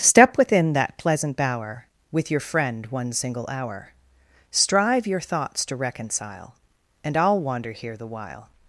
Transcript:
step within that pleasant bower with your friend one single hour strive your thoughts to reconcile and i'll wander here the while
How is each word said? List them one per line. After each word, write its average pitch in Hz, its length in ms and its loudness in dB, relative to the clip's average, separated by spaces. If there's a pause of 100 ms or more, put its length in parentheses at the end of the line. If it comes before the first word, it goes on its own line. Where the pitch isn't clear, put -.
step 247 320 8
within 180 380 4
that 139 240 0
pleasant 151 400 -2
bower 117 500 -4 (240)
with 160 200 -2
your 151 100 2
friend 123 460 -2
one 123 260 -6
single 120 380 -6
hour 117 420 -8 (580)
strive 220 560 2
your 190 140 0
thoughts - 460 -4
to 135 100 -6
reconcile 113 800 -8 (480)
and 151 140 -2
i'll 190 220 4
wander 123 320 -4
here 113 260 -10
the 113 80 -10
while 110 440 -12 (180)